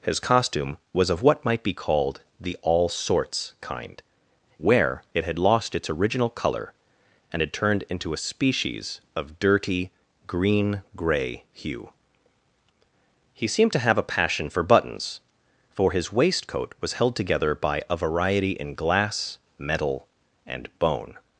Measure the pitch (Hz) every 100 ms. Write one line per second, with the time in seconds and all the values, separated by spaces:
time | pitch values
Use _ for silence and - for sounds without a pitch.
0 | - 82 - 123 123 78 69 - _ 87
1 | 90 87 127 147 120 117 104 90 - 76
2 | 69 - _ _ 90 82 80 85 87 -
3 | - 87 71 - - _ - 64 52 50
4 | _ _ _ _ _ _ 80 120 71 64
5 | _ 85 85 82 92 113 - 85 - 80
6 | 107 127 120 - 78 60 53 _ _ _
7 | _ _ _ 85 78 - 104 104 - 90
8 | 85 76 - - 135 127 - 55 55 -
9 | _ 80 71 80 98 101 - 90 90 _
10 | _ _ - 87 98 104 101 101 - -
11 | 82 73 64 58 _ - 78 60 50 _
12 | _ _ _ _ _ _ _ _ _ _
13 | _ _ _ - 107 - 220 151 117 107
14 | - - 85 - 76 90 85 98 62 53
15 | - - _ _ _ _ _ - 95 90
16 | 85 107 170 - - 67 - - - -
17 | 123 120 90 78 76 71 76 73 - 87
18 | 82 85 92 101 95 - 73 69 80 92
19 | 104 - - - _ _ 71 80 73 65
20 | _ _ _ _ - 62 60 _ 82 69
21 | - - _